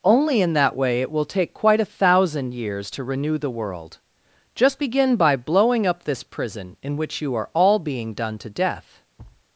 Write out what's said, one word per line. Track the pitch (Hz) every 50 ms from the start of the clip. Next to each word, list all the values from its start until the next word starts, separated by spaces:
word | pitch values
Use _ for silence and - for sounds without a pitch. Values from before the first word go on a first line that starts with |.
| -
Only | 180 226 262 302 311 277 220
in | 185 170 160
that | 151 143 131 -
way | 131 135 127 120 123 131
it | -
will | 156 151 151
take | - - 196 175 - _
quite | - - 214 214 220
a | 214 -
thousand | - - 202 180 180 185 190 165 147 147 131 123 123
years | 120 113 104 101 101 101 -
to | - - 131
renew | 123 131 135 143 151 156
the | 147 143 135 120
world. | 113 110 101 92 85 80 82 - _ _ _ _ _ _ _ _ _ _ _ _
Just | - 233 277 - _
begin | 294 240 226 269 269 262 254
by | 190 170 151 139
blowing | 127 120 147 165 190 220 240 247 233 208
up | 185 175 _ _
this | 151 135 - -
prison | _ - - 135 110 95 107 92 92 92 _
in | - 143 143
which | 147 156 151 - -
you | 156 139 123
are | 113 107 - _
all | 160 180 196 208
being | 208 156 151 135 123 113 113 104
done | 120 120 110 110 104
to | - 110
death!" | 104 165 185 175 110 90 - _ _ _ _ _ _ _ - - _ _ _ _ _